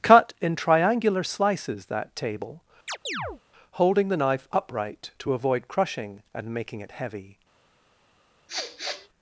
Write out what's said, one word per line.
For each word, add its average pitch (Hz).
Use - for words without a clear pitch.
Cut -
in 165
triangular 185
slices 175
that -
table, 110
holding 190
the 190
knife 135
upright 110
to 135
avoid 123
crushing 104
and 113
making 117
it 101
heavy. 101